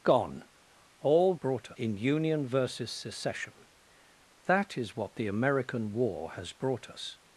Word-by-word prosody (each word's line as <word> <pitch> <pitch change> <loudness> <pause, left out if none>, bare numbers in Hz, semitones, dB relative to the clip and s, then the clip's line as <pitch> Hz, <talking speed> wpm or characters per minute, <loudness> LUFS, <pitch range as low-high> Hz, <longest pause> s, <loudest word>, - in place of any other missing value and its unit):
Gone! - - +3 0.5
All 175 +6 +6
brought 130 -7 -3
in 110 -4 -2
Union 150 +5 +2
versus 125 -2 0
Secession! - - -6 0.8
That 190 +3 +3
is 115 -7 -4
what 105 -4 -5
the 115 - -2
American 120 0 +1
War 110 -9 -1
has 90 -4 -9
brought 130 +1 -3
us. - - -9
125 Hz, 130 wpm, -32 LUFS, 110-140 Hz, 0.8 s, All